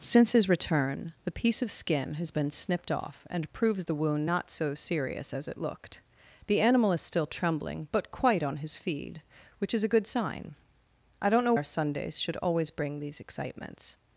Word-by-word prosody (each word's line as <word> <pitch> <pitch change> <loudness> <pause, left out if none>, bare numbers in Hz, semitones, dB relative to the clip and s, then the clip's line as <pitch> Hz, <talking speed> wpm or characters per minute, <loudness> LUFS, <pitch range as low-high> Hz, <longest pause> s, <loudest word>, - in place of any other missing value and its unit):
Since 235 -1 +7
his 225 -5 +5
return 160 -2 +1
the 180 - -5
piece 230 0 +3
of 240 -4 -1
skin 150 -3 +2
has 165 0 -1
been 150 -2 -1
snipped 175 +4 0
off 145 - -5
and 165 -3 -5
proves 220 -6 0
the 165 - -1
wound 150 0 0
not 175 +2 -1
so 150 -3 0
serious 145 -3 -3
as 135 +2 -4
it - - -9
looked. - - -8 0.5
The 205 -1 +3
animal 230 -4 +5
is 165 - +1
still 165 -3 +1
trembling, 155 -1 -3
but 215 - 0
quite 235 -10 +3
on 145 +1 -3
his 155 - +2
feed, 160 -1 -6 0.4
which 200 +2 -1
is 220 -1 +2
a 220 - +1
good 225 -3 +3
sign. 240 - -3 0.7
I 200 - +2
don't 235 +4 +5
know 240 -1 +4
our 145 - +2
Sundays 150 0 -2
should 165 - -2
always 165 -3 +1
bring 145 -2 -5
these 145 0 -6
excitements. - - -8
165 Hz, 195 wpm, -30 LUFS, 150-205 Hz, 0.7 s, Since